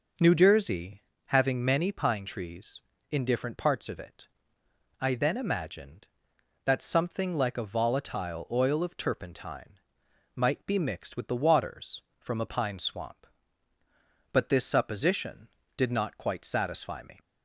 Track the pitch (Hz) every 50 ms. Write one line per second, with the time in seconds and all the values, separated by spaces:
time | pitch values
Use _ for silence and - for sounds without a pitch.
0 | _ _ _ - 170 170 170 147 180 196 208 220 202 - 101 85 87 95 98 -
1 | _ _ _ _ _ - - 135 127 135 127 123 120 127 135 143 170 196 190 -
2 | - 127 113 101 98 95 - 104 90 85 85 90 - - - - _ _ _ _
3 | _ _ - 139 127 120 120 - - 120 110 - - 151 139 - - - 90 90
4 | - - _ - - _ _ _ _ _ _ _ _ _ _ _ _ _ _ _
5 | 135 131 131 117 143 156 190 240 269 185 117 92 82 80 - - 71 71 76 -
6 | - _ _ _ _ _ _ _ _ _ _ _ _ - 135 127 - - - 170
7 | 170 175 _ - 190 185 175 151 131 123 - 123 110 101 101 113 117 120 123 143
8 | - - - 107 92 87 85 82 - - 117 123 127 135 147 156 175 170 - -
9 | - 127 117 _ - 90 85 - - 90 76 65 - - - _ _ _ _ _
10 | _ _ _ _ _ _ _ - 123 123 143 _ _ - 202 196 165 127 92 -
11 | - - - - 113 - 127 120 139 160 165 135 95 - - - - - - -
12 | _ _ _ _ _ - 117 110 113 - - - 113 104 101 92 - - - 95
13 | 82 - - _ _ _ _ _ _ _ _ _ _ _ _ _ _ _ _ _
14 | _ _ _ _ _ _ - 135 - _ 135 131 - - - 131 - - 110 101
15 | 123 170 196 - - 87 - - 113 _ _ _ _ _ _ - 131 120 120 113
16 | 107 107 _ - - - 95 90 - - - 113 101 90 82 - - - 85 67
17 | - - - - _ _ _ _